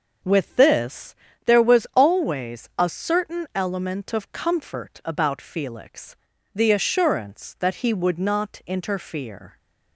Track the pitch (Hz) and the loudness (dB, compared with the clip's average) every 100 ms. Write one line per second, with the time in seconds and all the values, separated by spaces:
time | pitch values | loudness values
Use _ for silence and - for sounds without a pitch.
0 | _ _ 180 196 - - 302 139 120 - | _ _ 0 0 2 4 6 6 0 -8
1 | - _ _ _ - 240 226 240 - - | -18 _ _ _ 4 4 6 4 4 4
2 | 294 370 262 139 117 120 - - 175 - | 4 4 0 -2 -4 -10 -10 -2 -2 -2
3 | - 339 349 349 339 196 185 185 185 190 | -2 -2 0 -8 -6 -4 -4 -4 -4 -6
4 | - 220 - - 339 339 - 127 107 - | -4 -6 -6 -6 -2 -2 -4 -10 -10 -10
5 | - 156 151 139 - 170 135 117 - - | -8 -2 -2 -2 -8 -8 -8 -10 -16 -20
6 | - - _ _ _ 190 226 208 - - | -20 -20 _ _ _ -2 2 2 0 0
7 | 339 151 101 - - - 180 - 240 208 | 0 0 -4 -14 -20 -4 -4 -2 -4 0
8 | 180 170 196 208 208 - - 185 196 196 | -2 0 -2 -2 -4 -12 -8 -6 -4 -8
9 | - 156 123 101 104 _ _ _ _ | -6 -10 -8 -12 -18 _ _ _ _